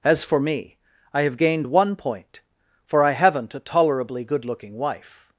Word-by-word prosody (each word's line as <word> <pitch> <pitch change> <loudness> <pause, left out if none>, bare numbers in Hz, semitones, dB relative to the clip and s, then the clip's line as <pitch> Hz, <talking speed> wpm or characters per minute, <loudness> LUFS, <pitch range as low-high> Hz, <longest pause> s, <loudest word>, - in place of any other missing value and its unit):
As 155 -1 +6
for - - +1
me, 150 +1 -4 0.4
I 140 - +2
have 145 -4 -1
gained 160 -2 +1
one 190 +9 +3
point, 200 - -9 0.5
for 150 -2 +3
I 145 - +4
haven't 140 -7 +2
a 140 - -9
tolerably 135 -7 0
good 120 +1 -4
looking 110 -3 -10
wife." 145 +2 -7
145 Hz, 180 wpm, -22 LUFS, 130-160 Hz, 0.5 s, As